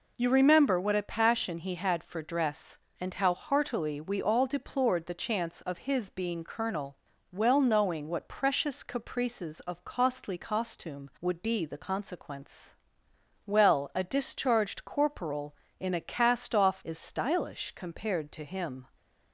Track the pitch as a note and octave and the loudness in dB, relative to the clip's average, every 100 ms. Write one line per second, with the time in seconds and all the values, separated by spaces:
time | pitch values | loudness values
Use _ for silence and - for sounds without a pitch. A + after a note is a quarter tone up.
0 | _ - A#3+ C4 C#4 D#4 C#4 F3+ G3 G#3 | _ -2 4 6 8 8 6 4 2 0
1 | G#3 - A3+ A#3 - E3+ F3+ F3 F#3+ E3+ | -2 2 2 2 -2 -4 -6 -2 0 -2
2 | - D#3+ D3+ E3+ D#3 - - - _ _ | -2 -8 -4 0 0 -2 -14 -16 _ _
3 | F#3 - F#3+ F3 - C#4+ C#4+ G#3+ D#3 D3 | -8 0 0 0 0 0 2 -2 -2 -4
4 | D#3+ G3+ - A#3 C4 C#4 - C4+ B3+ F3 | -2 0 2 2 2 -2 -2 0 2 2
5 | E3 F3 - G#3 E3+ - - F3+ - C4+ | -2 -8 -2 0 -2 -4 -6 -6 0 -2
6 | G3+ - F3+ E3+ E3 - A3+ F3+ C#3 - | -2 -4 -4 -4 -6 -6 -4 -2 -6 -10
7 | _ _ _ F#3 A3+ C#4 B3+ G#3+ G3+ D#3+ | _ _ _ 0 4 4 4 4 2 -2
8 | D3+ E3 _ - C4+ C4+ D4+ - - A#3 | -2 -6 _ -2 0 0 -4 -6 -6 -8
9 | - - B3 - E3 D#3+ - E3+ - - | -6 -4 -2 -4 -8 -6 -8 -8 -8 0
10 | B3+ - - F3+ - G#3+ A3+ - E3+ C#3 | 0 0 -8 -8 -2 -2 -2 -8 -8 -10
11 | C#3 _ F3+ E3+ A3 A3+ D#3 D3+ - F#3+ | -12 _ -4 -2 -2 -2 -2 -6 -4 -6
12 | - F3 - C#3 C#3 - - _ _ _ | -4 -12 -10 -12 -10 -16 -16 _ _ _
13 | _ _ _ _ - G#3 G3+ D3 C#3 F#3+ | _ _ _ _ 0 6 8 6 2 -4
14 | F#3 C4+ C4 - C4 A3+ G3+ - - - | 0 0 0 -2 2 4 2 -6 -6 0
15 | D4 - E3 D3 D3 _ _ _ F#3 F3 | 0 0 -4 -4 -6 _ _ _ -2 -2
16 | - - A#3+ B3 - G#3 F#3+ - - D#3+ | -4 0 2 2 0 4 4 2 -8 -8
17 | - - G3+ E4+ - - - - F3 - | -6 -4 0 0 -2 -8 -10 -8 -10 -6
18 | G#3+ F3+ D3+ - D3 F#3+ E3 C3 B2+ _ | -2 -2 -4 -10 -8 -4 -4 -6 -14 _
19 | _ _ _ | _ _ _